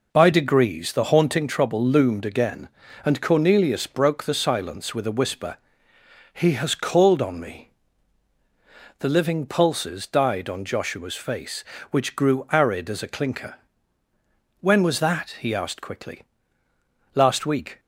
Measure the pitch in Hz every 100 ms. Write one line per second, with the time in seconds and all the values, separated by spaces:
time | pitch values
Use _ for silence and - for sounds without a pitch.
0 | _ 151 175 165 135 135 117 80 85 -
1 | 110 156 156 165 143 - 131 110 123 147
2 | 131 104 104 104 117 - - _ - -
3 | 147 143 - 165 160 208 170 101 - -
4 | 143 147 - - - 117 90 87 - 117
5 | 107 107 131 - 82 - _ _ _ _
6 | _ - _ - 175 120 151 - - 175
7 | 190 170 98 87 85 - - _ _ _
8 | _ _ _ _ _ _ _ - - _
9 | 139 160 165 160 139 - 170 143 85 92
10 | - 143 135 95 92 95 98 113 92 98
11 | 87 - - 107 73 - - - - 143
12 | 127 - 139 131 - 156 139 92 85 101
13 | - - 139 123 - - _ _ _ _
14 | _ _ _ _ _ _ 185 208 175 135
15 | 156 170 - - 120 104 85 - - 90
16 | - 85 _ _ _ _ _ _ _ _
17 | _ 139 135 - 151 147 - -